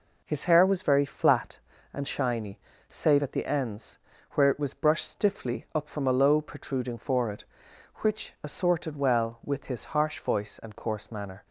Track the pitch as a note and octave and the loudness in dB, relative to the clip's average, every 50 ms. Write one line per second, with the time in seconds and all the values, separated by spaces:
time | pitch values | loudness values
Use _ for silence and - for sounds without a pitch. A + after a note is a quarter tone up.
0 | _ _ _ _ _ _ D#3+ - - - E3+ E3+ F#3 F#3+ G3 F3+ - - C#3+ C#3+ | _ _ _ _ _ _ -2 -2 2 4 6 6 6 6 2 0 2 2 4 4
1 | C#3+ - - - - D3+ C3 A2+ - - - - _ _ _ - _ _ - C3+ | 2 0 -4 2 4 4 4 4 0 -10 -18 -20 _ _ _ -20 _ _ -8 -6
2 | C#3+ - - - C3+ B2 A#2+ A#2 G#2+ G2+ G2 _ _ - _ _ _ _ - - | -6 -4 -2 -2 -2 0 -2 -2 -4 -8 -10 _ _ -20 _ _ _ _ -8 0
3 | - D#3 D3 C#3+ C#3+ - - C#3 - - D3 C#3+ C3 A#2 G#2 A2 - - - _ | 2 4 4 4 2 0 -4 -4 -2 -2 -2 -2 -2 -4 -6 -8 -10 -12 -14 _
4 | _ _ - - _ _ - - C#3 C#3 C3 - D3 C3 - _ - D3+ D#3+ - | _ _ -20 -20 _ _ 0 2 4 4 4 2 -2 -4 -4 _ 2 2 2 4
5 | - - - _ - G3+ - - - B2+ A#2 A2 - _ _ D#3 - - - D3+ | 0 -2 0 _ 0 0 0 0 -4 -4 -4 -4 -8 _ _ -4 -4 -4 -6 -2
6 | C#3 C3 B2+ B2+ C3+ C#3+ D3+ D#3 D3+ - - C3+ - - C#3 C3 A#2+ B2 A#2 A2+ | 0 2 2 4 4 4 4 2 0 -4 -12 -12 -6 -4 -4 -2 -2 -4 -8 -8
7 | - - C3 B2+ A#2+ A2 G#2 - - _ _ _ - - - - - _ _ - | -4 0 0 0 0 -2 -4 -8 -12 _ _ _ -20 -20 -20 -20 -20 _ _ -2
8 | - G#3+ G#3+ - - - _ _ - D3 - - - F3 F3 E3 - D#3+ D3 C#3+ | -2 -2 0 0 -6 -6 _ _ -6 -4 -2 0 2 2 2 0 -2 -8 -4 0
9 | C#3 C3 A#2+ A#2 A2+ A2+ A#2 - - - C#3+ C3+ - - B2+ A2+ - - - D3+ | 2 2 4 2 2 -2 -4 -10 -6 -6 -6 -6 -4 -6 -6 -4 -4 -2 0 0
10 | D3+ D3+ - - - - A#2 G#2 G#2 - - - - A2 G#2 - - A2+ G#2+ G#2+ | 0 0 -2 -6 -2 0 0 0 -2 -4 -10 -10 -10 -12 -14 -6 -4 -4 -4 -4
11 | - - A#2 G#2 G2+ G2 F#2+ F#2+ _ _ | -6 -8 -8 -8 -8 -8 -10 -14 _ _